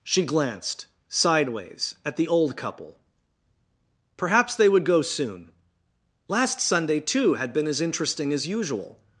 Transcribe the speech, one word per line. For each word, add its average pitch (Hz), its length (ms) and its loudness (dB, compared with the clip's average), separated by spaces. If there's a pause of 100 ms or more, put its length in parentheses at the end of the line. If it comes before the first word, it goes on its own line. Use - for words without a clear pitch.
She 185 200 0
glanced, 135 640 -4 (220)
sideways, 135 840 0 (100)
at 147 120 -6
the 165 100 2
old 160 280 2
couple. - 420 -10 (1200)
Perhaps 214 380 2
they 208 140 6
would 190 160 4
go 165 160 4
soon. 101 500 -6 (760)
Last 240 340 -2
Sunday, 156 380 0
too, 220 340 2
had 120 200 -4
been 151 140 0
as 147 140 -2
interesting 156 500 -2
as 143 160 -2
usual. 160 540 -6 (180)